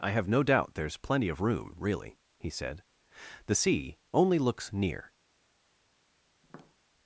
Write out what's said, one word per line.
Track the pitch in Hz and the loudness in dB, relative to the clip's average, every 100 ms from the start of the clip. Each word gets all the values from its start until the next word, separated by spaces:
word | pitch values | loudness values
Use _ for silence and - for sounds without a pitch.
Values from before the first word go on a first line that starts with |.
"I | 101 | 0
have | 110 92 | 0 2
no | 123 | 2
doubt | 139 131 - | 4 2 2
there's | - 78 - | -4 -6 -6
plenty | - 135 98 | -2 0 0
of | 76 | 2
room, | 107 95 - 85 | 0 0 -4 -6
really," | 95 85 52 - _ _ | -2 -2 -6 -18 _ _
he | 85 | -8
said. | - 64 80 _ _ _ - - - | -6 -8 -8 _ _ _ -20 -18 -16
"The | - | -2
sea | 107 196 147 - - _ | 0 2 2 -2 -14 _
only | 127 185 170 | 4 4 4
looks | 123 - - | 2 -2 -6
near." | 101 95 - - _ _ _ _ _ _ _ _ _ _ _ _ _ _ - - _ _ _ | 0 0 -2 -12 _ _ _ _ _ _ _ _ _ _ _ _ _ _ -20 -20 _ _ _